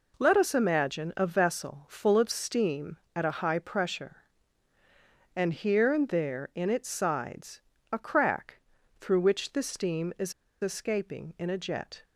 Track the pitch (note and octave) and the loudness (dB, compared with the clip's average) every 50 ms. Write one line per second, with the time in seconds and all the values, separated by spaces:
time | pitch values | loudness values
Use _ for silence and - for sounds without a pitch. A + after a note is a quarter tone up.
0 | _ _ _ _ B3 D4+ G4 G#4 F4 - - C4 A3+ F3+ E3 D#3 C#3+ C#3 - D#3+ | _ _ _ _ 4 6 6 6 4 4 4 2 4 4 4 4 2 0 -2 -6
1 | D#3 E3 - - F#3+ F3 E3+ G3 F3+ F3 - - - C#3 - C#3+ - _ - - | -6 -6 0 0 0 2 4 4 4 4 2 -2 -10 -10 -12 -14 -20 _ -20 0
2 | - G#3+ G3+ G#3+ A#3+ - - - - - - A#3+ A3 F3 C#3 C#3+ D3 - D#3 _ | 4 4 6 6 4 2 -2 -8 -6 -2 0 2 2 2 0 -2 -6 -10 -12 _
3 | _ _ _ E3+ D#3+ D#3 D3+ - - E3 D#3+ E3+ - - - G#3 F3+ E3+ - - | _ _ _ -2 -2 -2 -2 -2 -2 0 0 0 -4 -2 -2 -2 -2 -2 -4 -8
4 | C#3 C3 - - _ _ _ _ _ _ _ _ _ _ _ _ _ _ _ _ | -10 -14 -16 -20 _ _ _ _ _ _ _ _ _ _ _ _ _ _ _ _
5 | _ _ _ _ _ _ _ F#3 F3+ E3+ E3 - - G#3 G3+ G#3 A3+ C4 D4 D#4 | _ _ _ _ _ _ _ -2 0 0 -2 -2 -2 0 2 4 4 2 2 0
6 | C#4+ A#3+ F3+ E3+ D#3 C#3 B2+ B2+ C#3+ - _ E3+ F3 F#3+ A#3 B3+ - - - - | 0 0 0 0 0 -2 -4 -6 -8 -8 _ -4 -2 -2 -2 -2 -4 -8 -4 -2
7 | G3 E3+ D3+ C3+ A#2 - - - - - - - _ _ _ _ _ _ - A3 | 0 0 0 -2 -4 -8 -10 -14 -16 -20 -20 -20 _ _ _ _ _ _ -10 -10
8 | - - - D4+ C4+ E3+ G2 - - - - _ _ _ _ _ _ _ _ _ | -8 0 2 2 4 4 0 -2 -8 -16 -20 _ _ _ _ _ _ _ _ _
9 | - - F#3+ F#3 F3 G3 G3 - - - - C#4 C4+ - - - G#3 F3+ E3 D#3+ | 0 2 2 4 4 4 2 2 -4 -6 -4 -4 -4 -4 -6 -4 -4 -2 -2 -2
10 | E3 F3 - - G3 F#3 - _ _ _ _ _ G3+ F#3+ - - - A#3 G#3+ G#3 | -4 -4 -4 -6 -6 -8 -8 _ _ _ _ _ -6 -6 -6 -6 -4 -2 -2 -2
11 | G3 _ D3 - C#3 D#3+ - - E3+ F3 F#3 F#3 - - D#3+ - - _ - - | -2 _ -10 -12 -10 -12 -8 -6 -4 -4 -4 -4 -4 -6 -6 -6 -6 _ -14 -20
12 | _ _ _ | _ _ _